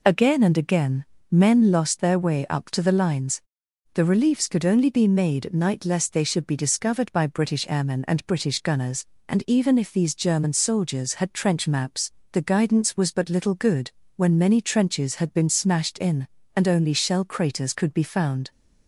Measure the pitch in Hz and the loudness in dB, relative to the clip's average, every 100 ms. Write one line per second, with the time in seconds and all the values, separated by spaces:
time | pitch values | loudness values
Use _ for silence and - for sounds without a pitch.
0 | 202 175 247 277 196 165 151 180 139 135 | 2 4 2 4 4 2 0 0 0 -2
1 | - - _ 170 202 240 220 170 156 - | -8 -20 _ 4 6 6 4 4 0 -2
2 | 175 180 175 147 139 151 - - 180 190 | 0 0 0 -2 -2 -6 -4 -2 0 2
3 | 180 139 135 - _ _ _ _ _ - | 0 -2 -4 -8 _ _ _ _ _ -2
4 | 165 196 311 285 - 170 170 226 262 240 | 2 4 2 0 -2 -2 2 2 2 2
5 | 214 190 180 139 - 170 175 208 175 175 | 2 2 0 -2 -2 -2 -2 -2 -2 -2
6 | - 160 151 180 151 143 143 - 226 233 | -2 -2 -2 -4 -4 -4 -2 -2 -2 -2
7 | 240 175 156 - 156 143 - 147 139 131 | -2 -2 -2 -2 -4 -4 -4 -4 -2 -4
8 | - 156 - 175 143 - - 143 127 127 | -2 -2 -2 -4 -2 -4 -4 -2 -4 -6
9 | - - - 202 - 247 262 254 208 190 | -12 -20 -4 -4 0 0 2 0 0 -2
10 | 165 - 180 160 151 143 - 220 175 131 | -2 -2 -2 0 0 -2 -2 -2 -2 -4
11 | 127 - 185 - 208 165 - 143 131 - | -6 -6 -6 -2 -2 0 -2 -2 -4 -6
12 | - - - 180 156 190 220 220 214 - | -10 -12 -6 -6 0 0 2 2 0 -2
13 | 180 - 180 175 202 185 233 143 127 _ | -2 -2 -2 -2 -2 0 0 0 -4 _
14 | - - 180 165 180 226 - 226 190 - | -20 -2 2 4 4 2 2 0 0 -2
15 | 139 - 165 170 160 - 190 170 160 - | -4 -4 -2 0 0 0 0 0 -2 -4
16 | 180 143 131 - - - 185 170 156 143 | -2 -2 -6 -14 -6 -2 2 2 2 0
17 | - 185 190 - 160 - 131 - 170 165 | 0 -2 -2 -4 -4 -2 -6 -4 -2 -2
18 | 151 196 151 131 131 _ _ _ | -2 -2 -2 -4 -8 _ _ _